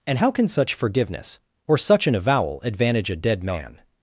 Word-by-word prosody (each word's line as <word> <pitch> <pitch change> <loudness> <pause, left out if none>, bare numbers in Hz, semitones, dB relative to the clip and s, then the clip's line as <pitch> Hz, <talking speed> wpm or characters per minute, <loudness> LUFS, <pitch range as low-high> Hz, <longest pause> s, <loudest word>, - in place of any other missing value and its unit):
"And 135 -2 0
how 250 - +3
can 240 -3 +1
such 140 -7 +1
forgiveness 120 +2 -3 0.3
or 155 -1 +4
such 210 +6 +4
an 125 - +3
avowal 135 +8 0
advantage 120 -2 0
a 95 - -5
dead 100 +2 -1
man?" 90 -8 -7
120 Hz, 195 wpm, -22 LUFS, 100-140 Hz, 0.3 s, or